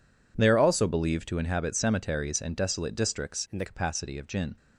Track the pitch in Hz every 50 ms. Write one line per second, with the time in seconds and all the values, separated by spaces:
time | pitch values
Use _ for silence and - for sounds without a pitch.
0 | _ _ _ _ _ _ - - 113 110 113 113 135 175 175 - 110 90 82 82
1 | 82 82 80 80 - - 90 85 82 82 92 87 82 80 - - - 113 107 92
2 | - - 80 73 73 71 76 - - 82 85 - 95 92 - - 82 67 57 -
3 | 113 - - - 73 - - - - _ - 95 92 - - - 95 82 80 -
4 | - 69 69 71 71 - - 98 87 73 - _ _ _ _